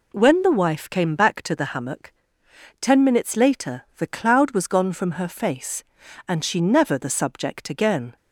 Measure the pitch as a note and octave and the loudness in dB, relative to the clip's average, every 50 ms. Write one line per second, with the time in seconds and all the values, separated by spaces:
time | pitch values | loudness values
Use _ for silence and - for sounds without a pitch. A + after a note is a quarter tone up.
0 | _ _ - G3+ G#3+ C4+ D#4+ F#4 F#4 F#4+ D#4 G3+ F3+ D#3+ D#3 - - - - F#3 | _ _ -2 4 4 4 4 4 4 2 2 4 2 0 -2 -4 -8 -6 -2 -2
1 | F3 E3 D#3 D3 G3+ A3 - - _ - E3+ - D3 - - C3+ A#2+ B2+ D3+ _ | -2 0 2 2 2 2 2 -2 _ -6 -4 -4 -4 -6 -6 -8 -8 -8 -10 _
2 | - - _ _ _ _ _ _ _ _ _ - - - _ _ - A#3+ C4+ C4+ | -16 -20 _ _ _ _ _ _ _ _ _ -20 -20 -20 _ _ 2 4 4 4
3 | C4+ C4+ A#3+ A#3 - - - A3 A#3+ C#4+ C4 _ - D3 B2 C3 - _ _ - | 6 4 2 2 0 -2 0 2 2 2 2 _ -6 -10 -10 -10 -14 _ _ -8
4 | E3+ - - - - A3+ A#3+ C4 D4 C#4 - G3 F3 - - F#3 F#3 F#3+ F3 - | -8 -8 -8 -2 2 4 4 4 4 2 0 -4 -4 0 0 0 0 0 -4 -4
5 | F#3+ F3+ D#3 E3+ F#3 E3+ - - A#3+ F#3+ C3 B2+ - - - - _ _ _ _ | -4 -4 -4 -4 -8 -8 -6 -4 -4 -4 -4 -6 -8 -10 -10 -12 _ _ _ _
6 | - - - - - - F#3 D#3+ - - - F3 E3+ F3+ A#3 D#4 D4+ - D3 C3+ | -20 -20 -20 -16 -6 -4 -4 -4 -4 -4 -2 -2 0 2 2 2 2 2 -2 -4
7 | - C3+ - - D#3 C3 _ - - C#3 - - _ - D3+ - G#3+ G#3+ G3+ C#3 | -4 -6 -4 -2 -4 -4 _ -6 -8 -8 -8 -10 _ -12 -6 -2 -2 0 0 -2
8 | A#2 A#2 - _ _ _ | -6 -10 -16 _ _ _